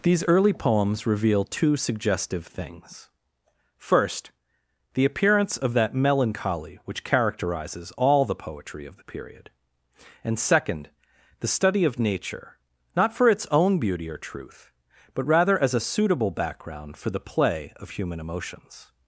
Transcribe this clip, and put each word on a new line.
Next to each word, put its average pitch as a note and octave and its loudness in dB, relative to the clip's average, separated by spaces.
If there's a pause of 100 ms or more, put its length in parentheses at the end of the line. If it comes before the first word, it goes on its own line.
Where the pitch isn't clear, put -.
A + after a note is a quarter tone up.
These E3+ 2
early F#3+ 4
poems G#2+ 0
reveal G#2 2
two D3+ 0
suggestive G2+ -4
things: - -14 (680)
first, - 0 (640)
the C3 2
appearance G3+ 2
of A#2+ -2
that A2+ 2
melancholy G#2+ 0
which - -10
characterizes F2 -2
all C#3 4
the G2+ -4
poetry D2 -12
of C#2 -16
the - -20
period; B1+ -14 (720)
and A2+ -2
second, F2 0 (480)
the A#2 -6
study F#3+ 2
of C3 0
nature, - -4 (360)
not A3 2
for B3 4
its G#3+ 4
own F3+ 4
beauty F2+ -2
or D#2 -8
truth, - -14 (440)
but C3 -4
rather F3 4
as B2+ 2
a A#2+ 2
suitable A#2 2
background D#2 -8
for - -6
the F#2+ -4
play F2 -2
of - -14
human F2 -6
emotions. - -10 (180)